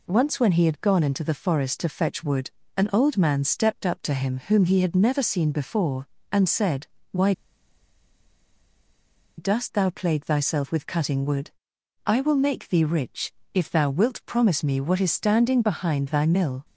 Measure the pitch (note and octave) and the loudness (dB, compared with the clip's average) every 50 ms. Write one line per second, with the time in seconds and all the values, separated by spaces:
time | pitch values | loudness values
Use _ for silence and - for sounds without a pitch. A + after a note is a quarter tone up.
0 | _ - F3 A3 C#4 D4 - - B3 G3+ E3+ E3+ E3+ D#3+ D#3 - - G3+ G3 F3+ | _ 0 2 2 2 2 0 0 2 2 4 4 2 2 0 0 0 0 2 2
1 | D#3 C#3 C#3 - D3+ D#3 D3 - - F#3 E3 D3 C3+ C3 - - - D#3 - - | 2 0 0 -2 -2 -4 -4 -2 -2 0 0 0 0 -2 -4 -4 -6 -6 -2 -2
2 | E3+ D3 - - - D3 C#3 C3+ C3 - _ - - - _ - G3 - - G#3+ | -4 -4 -4 -6 -4 -2 -2 -2 -4 -6 _ -20 -20 -8 _ -2 -2 0 2 2
3 | C4+ D4 - G3+ E3+ D3+ C#3+ C#3 C#3 - - - A3 A3 - _ - F#3 - _ | 2 2 2 2 2 2 2 0 -2 -4 -2 0 0 -2 -2 _ -4 -4 -4 _
4 | - - C#3 C3+ C3 C3 B2+ C3 - - G#3+ G#3+ F#3+ E3+ F#3+ F#3+ F3+ F3 E3+ F3+ | -4 -4 -4 -2 -2 -4 -4 -6 -2 2 2 4 4 4 2 2 2 2 2 2
5 | G3 A#3+ C4 - A#3+ - - F#3 D#3+ D3+ C#3+ D3 C#3 - - A3 F#3 D3 C3 C3 | 2 2 2 0 -2 -2 -2 0 0 0 0 -2 -6 -4 -4 -2 -2 -2 -2 -6
6 | C3+ _ - - - _ - G3+ G3 - - - G#3+ F3+ C#3+ C3+ - _ - - | -8 _ -20 -20 -8 _ 0 0 2 0 0 -2 -2 -2 -2 -4 -6 _ -20 -20
7 | - _ - F3+ F#3 G3+ G3 _ _ _ _ _ _ _ _ _ _ _ _ _ | -20 _ -2 0 0 0 0 _ _ _ _ _ _ _ _ _ _ _ _ _
8 | _ _ _ _ _ _ _ _ _ _ _ _ _ _ _ _ _ _ _ _ | _ _ _ _ _ _ _ _ _ _ _ _ _ _ _ _ _ _ _ _
9 | _ _ _ _ _ _ _ - - F#3+ G3+ A#3+ - - - G#3 F#3+ F#3 - - | _ _ _ _ _ _ _ -8 -2 -2 -2 -2 -2 -4 -2 0 0 0 -2 -2
10 | - F3 D#3 D3 - - D3+ D3 D3 - - D3 C#3+ - - D#3 - - - F3 | -2 0 0 0 0 -2 -2 -2 0 -2 -2 -2 -2 -2 -4 -4 -4 -4 -4 -4
11 | D3 - C#3 C3+ C#3 C#3+ C#3+ C#3 C#3+ - _ _ _ _ _ _ _ _ _ _ | -2 -2 -2 -2 0 -2 -2 -4 -4 -8 _ _ _ _ _ _ _ _ _ _
12 | _ - G#3+ B3+ C4+ D4+ D4+ C#4 C4+ C#4+ C4+ G#3+ - - F3+ E3 D#3+ D3+ E3+ D#3+ | _ 0 0 2 2 2 2 2 2 0 -2 -4 -4 0 2 2 2 2 0 -2
13 | B2+ - _ - - - _ - - _ - F#3 E3 - - E3 D3 C#3 C3+ D3+ | -4 -4 _ -12 -12 -12 _ -18 -20 _ -4 -4 -4 0 0 0 0 0 2 0
14 | G#3 C4 - - _ - - A#3+ A#3+ G#3+ D#3+ - - C#3+ C3+ C3+ C3+ D#3 F#3 F3+ | 0 0 -2 -8 _ -4 0 2 2 2 2 0 0 0 0 0 0 0 0 0
15 | F#3+ F3 - - - G#3+ G#3 A3+ A#3+ A#3 C4 B3+ G#3+ A3 E3 - - E3+ D3+ C#3 | 0 -2 -2 -2 0 2 2 2 2 2 2 2 2 0 -2 -2 -2 -2 0 0
16 | C#3 C3+ D#3 D3 D3+ D#3+ E3+ G3 F3+ C#3 B2+ C3 - _ _ | -2 0 0 0 2 2 2 2 0 -2 -4 -6 -10 _ _